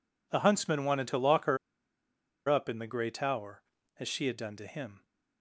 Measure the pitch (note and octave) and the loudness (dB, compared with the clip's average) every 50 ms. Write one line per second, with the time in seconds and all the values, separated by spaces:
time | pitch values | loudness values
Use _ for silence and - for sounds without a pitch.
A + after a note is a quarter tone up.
0 | _ _ _ _ _ _ - C3+ D3 G3+ G#3 - - - D#3 C#3+ C#3 C#3 C#3+ C#3 | _ _ _ _ _ _ -2 4 4 4 4 4 0 0 0 0 2 0 0 0
1 | C3 - - B2+ B2+ C#3 D#3 D3+ - - C3+ B2+ _ _ _ _ _ _ _ _ | 0 -2 0 2 4 4 4 4 4 0 0 0 _ _ _ _ _ _ _ _
2 | _ _ _ _ _ _ _ _ _ C#3+ D3 C3+ C#3 - A#2 A2 A2+ A2 A#2+ A#2+ | _ _ _ _ _ _ _ _ _ 2 2 2 2 -2 -6 -6 -6 -6 -4 -2
3 | A2+ A#2 A2+ - C#3+ C#3 C3+ A2+ G#2 G2+ G2+ - _ _ _ _ _ _ _ - | -2 -4 -4 -4 -2 -2 -2 -4 -6 -10 -14 -18 _ _ _ _ _ _ _ -10
4 | C3 - - - D3 C3 A#2 A#2 A#2 G#2+ G#2 G2+ G#2 F#2+ - D#3 C3+ G#2+ G2+ G2 | -8 -8 -4 -2 -2 -2 -2 -4 -8 -10 -10 -12 -14 -12 -10 -10 -10 -10 -14 -20
5 | _ _ _ _ _ _ _ _ | _ _ _ _ _ _ _ _